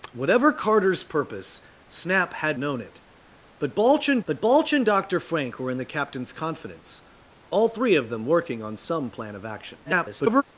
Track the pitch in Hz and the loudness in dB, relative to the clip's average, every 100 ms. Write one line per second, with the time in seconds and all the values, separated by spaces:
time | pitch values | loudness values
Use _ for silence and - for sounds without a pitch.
0 | - 120 139 233 294 - 214 214 190 175 | -14 -4 2 6 4 4 2 4 4 0
1 | - 156 135 104 92 - - - - - | 0 -2 -2 -6 -6 -8 -12 -20 -8 -6
2 | 170 190 175 - 156 135 143 131 95 - | 0 0 0 -2 -4 -2 -4 -4 -8 -16
3 | - - - - - - 143 196 233 294 | -20 -20 -20 -20 -20 -6 -4 2 4 4
4 | 285 262 - 143 220 277 311 294 214 196 | 4 0 0 0 4 4 4 2 4 2
5 | 185 175 - 165 127 - 127 127 127 151 | 2 -4 -2 -2 -2 -6 -6 -4 -6 -6
6 | 139 131 123 - 160 156 107 82 - - | -6 -6 -8 -6 -6 -6 -12 -14 -14 -16
7 | - - - - - 185 220 220 247 160 | -18 -20 -20 -20 -2 2 2 2 4 4
8 | 113 117 117 170 - 117 107 107 - 165 | 2 -6 2 0 0 -8 -8 -6 -4 -4
9 | 123 - 110 101 110 104 - - 147 175 | -4 -8 -12 -10 -10 -10 -12 -16 -2 -2
10 | 160 - 226 254 - | -2 0 2 2 0